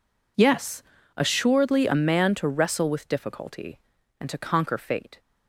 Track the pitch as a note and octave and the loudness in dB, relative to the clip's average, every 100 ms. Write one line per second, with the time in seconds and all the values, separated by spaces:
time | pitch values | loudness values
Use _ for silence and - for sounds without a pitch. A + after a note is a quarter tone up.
0 | _ _ _ - A#3+ C4+ - - _ _ | _ _ _ 4 4 4 -4 -12 _ _
1 | _ - - - B3 C4+ C#4 C4+ C4+ D3 | _ -4 -2 0 2 2 4 2 2 2
2 | D3+ E3+ F#3 G3+ D3+ C#3 D#3 - D#3+ D3 | 2 2 2 0 -2 0 -2 0 -2 -2
3 | - C#3+ - - - - - - _ _ | -4 -6 -6 -12 -14 -12 -14 -16 _ _
4 | _ _ C#3 - - E3 D#3+ A#2 - A#2 | _ _ -10 -10 -2 -2 0 -6 -4 -6
5 | - - _ _ | -6 -20 _ _